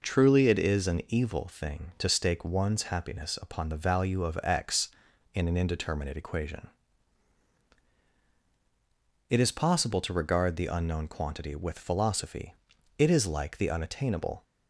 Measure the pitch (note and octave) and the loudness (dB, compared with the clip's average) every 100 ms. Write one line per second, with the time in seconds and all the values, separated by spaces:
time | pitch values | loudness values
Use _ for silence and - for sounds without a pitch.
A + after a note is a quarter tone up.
0 | - - C3+ C#3 C3 G#2 F#2 G2+ F#2 E2+ | 2 6 8 8 8 6 4 2 2 -2
1 | - A#2 A#2+ E2+ F#2 - D#2 C#2+ D#2+ - | 0 0 0 -2 -6 -8 -8 -8 -12 -4
2 | F#2+ - F#2 E2+ E2+ F#2 G2+ A2 - F2 | -2 2 0 0 -2 0 0 0 -2 -4
3 | - - - - - - D#2+ D#2 F2+ F2+ | -6 -10 -8 -10 -8 -6 -4 -2 0 2
4 | F#2+ F#2 E2+ D#2 - F2 - - - _ | 0 0 -2 -2 -2 -2 0 -4 -4 _
5 | _ _ _ G2 E2+ F2 F2+ E2+ - D2 | _ _ _ -2 0 0 0 -2 -4 -6
6 | C#2+ D2 - E2+ D2+ - - _ _ _ | -6 -8 -6 -6 -6 -10 -16 _ _ _
7 | _ _ _ _ _ _ _ _ _ _ | _ _ _ _ _ _ _ _ _ _
8 | _ _ _ _ _ _ _ _ _ _ | _ _ _ _ _ _ _ _ _ _
9 | _ _ _ A#2+ B2 - D#3+ F3 B2 F#2+ | _ _ _ 2 2 2 2 2 2 -2
10 | - F2 D#2+ F2 F2+ E2 F2 E2+ E2 D#2 | 0 -2 2 2 2 0 -2 -2 -2 -2
11 | D#2 - D2+ D2+ D#2+ D2 E2+ - - F2+ | -6 -4 -6 -4 -8 -6 -8 -8 -2 0
12 | G#2+ G2 - - - - _ _ _ - | 2 0 -6 -10 -12 -16 _ _ _ 2
13 | D3+ E3 G2+ D2+ C#2+ - G2 E2 D#2+ - | 4 4 2 -2 -6 -2 -2 -2 -4 -4
14 | C3+ E2+ - - _ _ | -2 -2 -4 -8 _ _